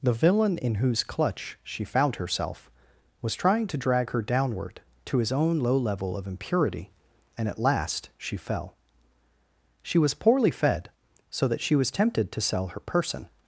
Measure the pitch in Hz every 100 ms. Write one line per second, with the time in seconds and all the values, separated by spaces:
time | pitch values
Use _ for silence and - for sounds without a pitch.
0 | 127 113 165 208 214 180 120 104 127 113
1 | - - 143 - - - - - 104 127
2 | 143 - - - 80 - - _ _ _
3 | _ _ 117 - 185 220 214 139 131 127
4 | 120 123 107 123 135 98 90 - _ _
5 | - 131 113 135 160 165 120 135 117 98
6 | 95 95 98 92 - 180 123 - - _
7 | _ _ _ - 110 - 123 123 76 -
8 | - _ - 98 - 98 82 _ _ _
9 | _ _ _ _ _ _ _ _ - 170
10 | 147 - 220 269 220 - 143 82 - _
11 | _ _ _ - 131 - - 147 131 -
12 | 226 226 98 - - 92 95 - - 175
13 | - - - _